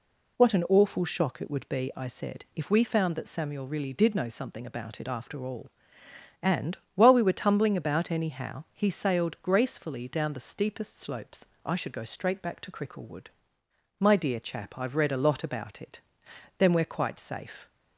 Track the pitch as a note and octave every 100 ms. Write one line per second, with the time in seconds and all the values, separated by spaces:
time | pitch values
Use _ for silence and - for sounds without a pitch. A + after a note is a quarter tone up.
0 | _ _ _ - A#3+ F#3 E3+ G3 G3+ -
1 | F3 - C#3+ - - C#3+ - C3+ C3 -
2 | B2+ - B2+ - - - - G#3+ A#3 A3
3 | F#3 D#3+ - - D3 C#3+ C3 D3+ C3+ C3
4 | A3 G#3 A#2+ - B2 A2+ B2 B2 G#2+ -
5 | - A#2+ - C#3 B2+ B2 - _ _ _
6 | - - - _ F#3+ C#3+ B2 - _ -
7 | A#3+ B3+ G3 F3+ G#3 G3+ G#3+ G3 D3+ D3+
8 | E3+ E3 D#3+ C3 A2+ B2 - _ G#3 -
9 | G3 F3 E3+ - - F#3+ B3+ - E3 B2+
10 | B2 E3 D3+ C#3+ - - G#3+ - G#3 -
11 | - B2 - - - _ - F3 D3 B2+
12 | A2+ - F#3 G3 F3 - - - C#3+ -
13 | A2+ F#2 - _ _ _ _ _ _ _
14 | G3+ G3+ D#3 A#2 - A#2 G#2 - B2+ C#3+
15 | D3 C3+ D3 C#3 D3 A#2+ A2 - - -
16 | _ _ - - - _ F#3 E3+ D#3+ -
17 | C3 - - - - - - _ _